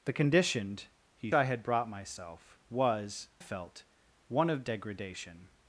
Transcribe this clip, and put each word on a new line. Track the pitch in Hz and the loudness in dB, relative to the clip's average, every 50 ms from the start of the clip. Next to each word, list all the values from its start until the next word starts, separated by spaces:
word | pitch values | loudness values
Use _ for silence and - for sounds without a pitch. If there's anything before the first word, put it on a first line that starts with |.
| _ | _
The | - 131 | -2 2
condition," | - 147 143 143 180 180 - - 120 101 98 101 98 - - _ _ _ _ _ | 4 4 6 6 6 6 4 0 -2 -2 -4 -6 -8 -10 -18 _ _ _ _ _
he | _ - 110 113 | _ -2 2 4
I | - 135 | 4 4
had | 131 127 113 104 | 4 0 -2 0
brought | 120 120 117 120 113 | 2 2 2 2 -2
myself | 104 98 98 - - - 90 85 82 - - - - _ _ _ | -8 -10 -10 -12 -12 -12 -12 -12 -12 -16 -18 -20 -20 _ _ _
was, | 117 127 131 123 113 107 104 104 101 - - - _ | 0 2 4 4 4 2 -2 -6 -8 -12 -12 -16 _
felt, | _ - - 107 92 87 85 _ - - _ _ _ _ _ _ _ _ | _ -10 -8 -6 -6 -8 -10 _ -20 -20 _ _ _ _ _ _ _ _
one | _ 117 139 165 170 | _ 2 2 2 2
of | 160 139 123 | 2 0 0
degradation. | - 113 104 95 107 101 95 104 95 90 - - 90 85 85 92 95 _ _ _ | -4 -4 -4 -4 -8 -6 -6 -8 -8 -8 -10 -12 -14 -16 -18 -20 -20 _ _ _